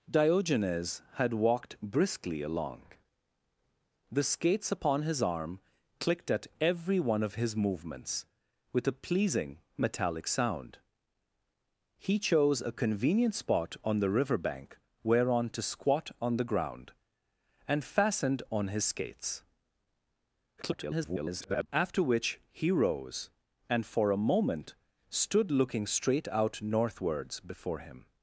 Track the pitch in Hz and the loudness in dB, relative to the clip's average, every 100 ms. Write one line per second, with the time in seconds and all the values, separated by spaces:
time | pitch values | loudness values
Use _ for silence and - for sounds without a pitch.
0 | - 151 151 180 170 127 98 85 87 - | 0 4 4 4 2 2 2 0 -4 -8
1 | - - 120 113 110 120 - - 104 131 | -12 -2 0 4 4 4 -2 -12 -2 0
2 | 190 - 90 78 73 82 76 58 - - | 0 -2 -6 -4 -2 -2 -4 -8 -18 -20
3 | _ _ _ _ _ _ _ _ _ _ | _ _ _ _ _ _ _ _ _ _
4 | _ 131 139 - 170 208 - 185 151 139 | _ 0 0 0 0 0 -2 -2 0 0
5 | 151 147 101 85 80 95 _ _ _ _ | 0 0 0 0 -4 -8 _ _ _ _
6 | - 170 - 107 - _ 160 175 170 190 | -2 -2 0 -2 -2 _ 0 0 0 2
7 | 131 107 107 104 117 107 101 90 82 65 | 2 2 0 -2 -2 0 0 0 -6 -10
8 | - - - _ _ _ _ 123 135 131 | -8 -8 -8 _ _ _ _ 0 0 -4
9 | - 180 208 120 73 71 _ - 120 - | -2 0 2 0 -2 -10 _ -2 -2 0
10 | 90 82 - - 120 80 62 - _ _ | -2 -2 -4 0 0 -2 -8 -20 _ _
11 | _ _ _ _ _ _ _ _ _ _ | _ _ _ _ _ _ _ _ _ _
12 | - 208 - 160 143 131 117 - 113 104 | -2 0 4 4 6 2 -2 -2 0 2
13 | 127 208 240 - - 95 82 - 110 107 | 2 4 2 -2 0 0 0 -4 0 2
14 | 98 107 139 110 80 67 67 - _ _ | 2 2 2 0 -2 -6 -12 -20 _ _
15 | 110 120 123 120 120 - - - - 143 | 2 4 4 2 0 -4 -6 -2 0 0
16 | - - 120 117 120 101 76 62 64 _ | -2 -6 -2 -2 0 0 -2 -8 -18 _
17 | _ _ _ _ _ _ - 147 - - | _ _ _ _ _ _ -2 -2 2 2
18 | 208 - 131 135 - 110 98 104 - - | 2 0 -2 -2 -2 -2 -2 -2 -4 -4
19 | 60 - - - _ _ _ _ _ _ | -8 -8 -10 -10 _ _ _ _ _ _
20 | _ _ _ _ _ _ - - - 160 | _ _ _ _ _ _ -6 -6 -4 -4
21 | 151 92 113 92 - - - 143 185 - | -4 -4 -4 -6 -4 -4 -2 -4 -2 0
22 | 151 117 - - _ - 160 185 98 73 | 2 2 0 -8 _ -2 0 4 2 0
23 | 65 - - _ _ _ - 120 110 - | -6 -12 -14 _ _ _ -4 -2 0 0
24 | 104 98 110 190 170 80 - - _ _ | 2 2 2 2 2 -2 -8 -20 _ _
25 | _ - - 208 202 135 127 117 104 - | _ -4 0 0 2 2 2 0 -2 -2
26 | - 139 - 110 110 - 107 110 117 - | 0 0 0 0 0 -2 -2 0 0 -2
27 | 90 76 65 - 90 90 92 78 76 64 | -2 -2 -6 -12 -12 -8 -6 -6 -8 -16
28 | - _ | -20 _